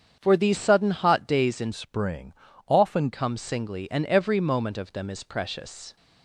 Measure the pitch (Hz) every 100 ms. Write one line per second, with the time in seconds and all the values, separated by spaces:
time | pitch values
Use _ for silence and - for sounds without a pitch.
0 | _ _ 196 190 202 202 - 202 202 180
1 | 180 165 - 143 127 117 113 110 - 110
2 | 98 85 - _ - - _ 156 202 180
3 | 143 - 123 117 - 123 110 95 95 143
4 | 156 190 190 208 165 127 110 101 95 98
5 | 98 98 - - 90 - - - - _
6 | _ _